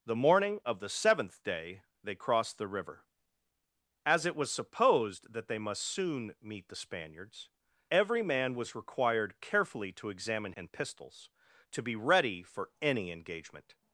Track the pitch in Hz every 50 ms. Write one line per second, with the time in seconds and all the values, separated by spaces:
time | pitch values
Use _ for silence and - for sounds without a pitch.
0 | _ 113 113 117 131 147 180 196 196 202 208 208 _ 120 113 90 101 98 - -
1 | - 220 220 160 110 87 - - _ 107 90 80 80 87 92 95 _ _ _ _
2 | - 101 98 - - - 120 113 110 - - - 107 98 98 98 85 73 71 -
3 | _ _ _ _ _ _ _ _ _ _ _ _ _ _ _ _ _ _ _ _
4 | _ 147 160 170 147 175 160 151 143 - - - 151 _ - - 233 262 208 135
5 | 113 104 95 - _ - - 117 - - 117 110 107 104 101 - - - - -
6 | 190 175 151 131 113 104 - _ - 107 107 98 87 _ - - - _ 101 90
7 | 80 78 78 82 98 113 - - - _ _ _ _ _ _ _ _ _ 160 185
8 | 208 196 233 233 220 175 139 131 131 127 127 120 117 - - 117 - - - -
9 | 127 117 113 113 107 98 - _ - - - 208 190 - - 117 101 95 90 -
10 | - 107 98 92 101 110 110 107 104 98 85 - 87 - - - 147 - - -
11 | 69 - - - - - _ _ _ _ _ _ _ _ - 147 123 123 117 107
12 | 110 139 180 190 151 117 95 87 87 - - 104 92 - _ _ 151 147 135 113
13 | 95 87 85 82 80 - 85 82 78 - - 73 _ _ - _ _ _